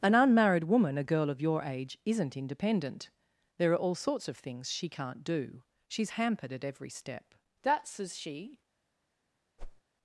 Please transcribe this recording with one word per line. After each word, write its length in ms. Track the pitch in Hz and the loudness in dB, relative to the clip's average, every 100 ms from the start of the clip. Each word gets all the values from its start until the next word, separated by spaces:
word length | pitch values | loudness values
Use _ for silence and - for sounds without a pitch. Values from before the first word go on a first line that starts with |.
"An 120 | 196 | 6
unmarried 480 | 233 269 226 214 175 | 6 8 8 6 4
woman 340 | 160 240 170 139 | 4 4 4 0
a 60 | |
girl 260 | 139 160 147 | 2 2 2
of 120 | 135 | 0
your 200 | 156 156 | 0 0
age 380 | 143 131 131 - | -2 -6 -8 -6
isn't 300 | - 226 143 | -2 0 -2
independent. 760 | 135 135 139 208 214 139 - - _ _ _ _ - | -4 -8 -2 0 0 -2 -8 -18 _ _ _ _ 0
There 120 | 170 | 2
are 60 | 170 | 2
all 160 | 180 | 0
sorts 340 | 175 - 285 - | 0 -2 -2 -6
of 80 | |
things 360 | 131 139 123 127 | -10 -10 -10 -8
she 180 | - 170 | -6 -6
can't 340 | - 131 135 | -6 -8 -8
do. 400 | 143 165 120 127 _ _ _ | -4 -4 -4 -10 _ _ _
She's 240 | - 214 | -4 -4
hampered 440 | - 233 208 127 | -2 -2 -2 -4
at 100 | 127 | -8
every 260 | 139 - 135 | -8 -8 -14
step." 460 | - - 123 _ _ _ _ | -12 -12 -14 _ _ _ _
"That's 380 | 262 302 - - | -2 -2 -4 -10
as 180 | 190 - | -10 -10
she 420 | 170 147 220 294 _ _ _ _ _ _ _ _ _ _ - - _ _ | -10 -12 -14 -18 _ _ _ _ _ _ _ _ _ _ -14 -14 _ _